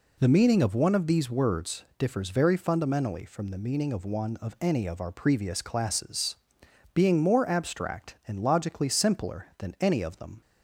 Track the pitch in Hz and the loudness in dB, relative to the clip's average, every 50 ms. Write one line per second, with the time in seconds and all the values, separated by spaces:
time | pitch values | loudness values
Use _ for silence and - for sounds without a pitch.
0 | _ _ _ _ 131 123 135 190 233 247 233 196 127 104 98 117 143 185 202 202 | _ _ _ _ 4 6 8 8 6 6 6 4 4 2 2 2 2 4 2 2
1 | 170 156 170 165 143 120 117 127 139 117 90 80 82 - - - - _ _ _ | 2 2 2 2 0 0 0 0 2 2 0 0 -4 -8 -10 -12 -14 _ _ _
2 | 135 123 - 101 95 92 - 131 147 175 185 175 - - 165 165 156 135 135 143 | -4 -2 -2 -4 -6 -2 0 2 4 4 2 2 0 0 0 0 0 0 0 -2
3 | 135 113 85 80 - - - - 104 98 95 95 104 120 135 147 147 147 123 95 | -2 -2 -4 -6 -10 -12 -10 -10 -8 -6 -6 -6 -4 -4 -2 -2 -2 -2 -4 -4
4 | 90 101 104 107 110 110 113 - - 113 - _ - 175 165 127 101 87 85 - | -4 -4 -4 -4 -4 -4 -6 -6 -8 -10 -8 _ -2 0 0 0 -2 -4 -6 -6
5 | 90 87 - - - 147 143 107 101 92 85 - - - - 117 113 107 - - | -8 -8 -10 -2 0 0 2 2 -2 -4 -6 -6 -8 -4 -4 -4 -2 -2 -4 -6
6 | - - - - - - - _ _ _ _ _ - _ _ _ _ _ _ 165 | -6 -8 -8 -6 -6 -6 -8 _ _ _ _ _ -20 _ _ _ _ _ _ 2
7 | 185 190 175 156 151 180 220 254 254 - 175 175 160 - - - 87 - - 104 | 4 4 4 4 4 4 2 2 2 0 -2 -2 -2 -4 -8 -6 -6 -6 -6 -10
8 | _ - - _ _ - 104 98 104 127 156 170 160 165 - - 147 135 - - | _ -18 -20 _ _ -8 -6 -2 0 2 2 2 0 -4 -4 -4 -4 -2 0 2
9 | - 220 190 - - 92 - - - - _ - 98 92 87 _ 180 196 170 117 | 2 2 0 0 -4 -8 -8 -10 -16 -18 _ -10 -10 -10 -4 _ 0 0 2 0
10 | 87 78 90 _ - - 104 110 _ _ _ _ | -2 -4 -8 _ -16 -16 -16 -18 _ _ _ _